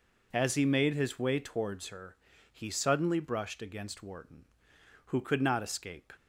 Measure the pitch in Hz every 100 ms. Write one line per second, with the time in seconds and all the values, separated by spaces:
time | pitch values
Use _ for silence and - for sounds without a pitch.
0 | _ _ _ 117 131 143 139 135 147 147
1 | 135 - 127 139 139 117 107 95 - 95
2 | 92 - _ - _ - 110 - 139 143
3 | 170 170 151 113 101 - 104 104 101 -
4 | 98 90 - 82 - _ _ - - -
5 | - 131 - 139 135 120 104 - 98 80
6 | _ -